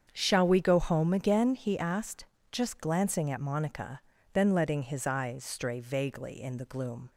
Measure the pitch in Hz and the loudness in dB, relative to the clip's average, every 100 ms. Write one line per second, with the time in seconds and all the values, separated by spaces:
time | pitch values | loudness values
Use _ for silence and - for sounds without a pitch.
0 | _ - - 190 180 185 185 175 - 160 | _ -4 2 4 6 6 6 4 4 2
1 | 160 190 202 208 247 262 214 196 170 190 | 2 2 4 4 4 0 -2 -2 -2 -4
2 | - - - _ _ - 247 - 156 165 | -6 -14 -18 _ _ -4 -4 -4 -2 0
3 | 196 - 147 127 139 143 151 - 113 135 | 2 0 -2 -4 -4 -2 -4 -6 -12 -12
4 | _ _ _ 190 202 185 156 147 123 139 | _ _ _ 2 4 4 2 -2 -4 -4
5 | 139 135 127 131 - - 127 123 120 135 | -2 -2 -4 -8 -10 -6 -6 -6 -4 -4
6 | 139 131 127 - 131 123 127 131 127 117 | -4 -6 -12 -10 -8 -8 -8 -6 -6 -8
7 | 127 | -14